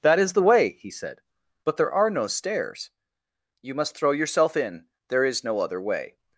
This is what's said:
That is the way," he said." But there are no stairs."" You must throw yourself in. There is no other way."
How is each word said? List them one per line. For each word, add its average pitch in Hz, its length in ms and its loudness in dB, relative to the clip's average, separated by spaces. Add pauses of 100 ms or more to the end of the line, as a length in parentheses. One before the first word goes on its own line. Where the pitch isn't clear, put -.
That 160 180 4
is 190 140 0
the 202 80 4
way," 185 280 6
he 98 200 -12
said." - 320 -12 (440)
But 156 120 -2
there 160 140 0
are 214 200 2
no 127 160 -2
stairs."" - 640 -8 (720)
You 131 140 -10
must 147 200 -4
throw 143 160 2
yourself 156 440 0
in. 92 320 -4 (220)
There 127 160 2
is 131 180 -2
no 110 160 -2
other 90 220 -2
way." 92 380 -6 (180)